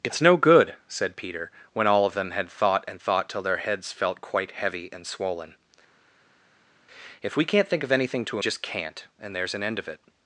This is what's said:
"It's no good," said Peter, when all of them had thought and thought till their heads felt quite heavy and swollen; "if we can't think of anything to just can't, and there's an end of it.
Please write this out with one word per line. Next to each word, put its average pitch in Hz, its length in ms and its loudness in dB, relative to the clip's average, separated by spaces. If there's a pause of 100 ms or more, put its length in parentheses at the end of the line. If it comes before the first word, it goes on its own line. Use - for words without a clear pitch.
"It's - 180 -4
no 175 140 8
good," 151 380 6 (140)
said - 280 -4
Peter, 85 360 -10 (220)
when 110 120 0
all 101 200 6
of 95 100 -2
them 95 160 -4
had 90 180 -4
thought 98 380 2
and 95 120 -14
thought 95 300 -2
till 98 140 -6
their 92 140 0
heads 101 340 -6
felt 92 280 -2
quite 95 320 -4
heavy 90 400 -6
and 87 140 -16
swollen; 85 480 -6 (1700)
"if - 160 -4
we 160 80 2
can't 202 240 4
think 160 140 0
of 131 100 0
anything 131 320 2
to 107 160 -4
just 107 200 -2
can't, - 460 -10 (140)
and 98 160 -10
there's 90 180 -2
an 101 80 -4
end 107 160 -2
of 95 80 -8
it. 78 140 -12 (240)